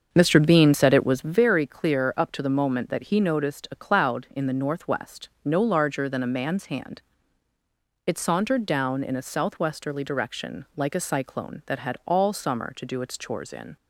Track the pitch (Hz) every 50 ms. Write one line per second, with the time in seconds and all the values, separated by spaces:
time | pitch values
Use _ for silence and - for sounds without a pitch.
0 | _ _ _ 170 175 - - 160 151 151 170 170 156 147 143 - - 135 131 135
1 | - 131 131 127 - 156 175 220 240 240 202 165 147 - - - - 165 143 131
2 | 131 131 - - 165 - - - 135 135 135 139 143 139 127 123 117 - 131 131
3 | - - 202 214 208 175 156 151 147 143 147 - - - - _ - - 208 196
4 | 156 131 117 127 - _ - 139 139 131 131 131 135 139 160 180 - - 120 -
5 | - - - - - _ _ _ _ 143 156 185 233 233 190 156 151 147 - -
6 | 139 135 139 127 127 123 127 127 127 151 180 196 - - 151 123 - - - -
7 | _ _ _ _ _ _ _ _ _ _ _ _ _ _ _ _ _ _ _ _
8 | _ - 165 - - - 170 180 214 - 262 262 214 - 156 139 131 131 131 135
9 | 139 - 131 127 - - - 156 151 196 - - 175 156 151 - - 151 143 143
10 | 139 135 143 131 113 - - - - 64 65 82 143 _ _ - 139 143 - 139
11 | - - 151 139 131 - - - 98 - - 151 _ - 135 131 127 127 123 -
12 | _ - 175 185 196 202 202 - - 156 127 117 - - - - - 123 127 127
13 | 127 - - - - - 120 92 73 - - 58 55 64 - _ _